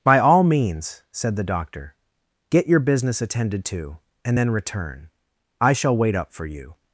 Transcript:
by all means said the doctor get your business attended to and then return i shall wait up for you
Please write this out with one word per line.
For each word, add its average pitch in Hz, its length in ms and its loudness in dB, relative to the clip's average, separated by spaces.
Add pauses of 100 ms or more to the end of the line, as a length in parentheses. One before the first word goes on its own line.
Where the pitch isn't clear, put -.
by 135 140 6
all 151 260 6
means 120 680 0
said 110 240 -4
the 101 80 -4
doctor 85 500 -8 (560)
get 170 160 2
your 165 140 4
business 131 420 -2
attended 107 440 -4
to 78 340 -8 (260)
and 120 140 0
then 120 140 0
return 82 580 -6 (520)
i 131 120 4
shall 131 240 0
wait 110 200 0
up 80 160 -6
for 82 140 -10
you 73 280 -14 (180)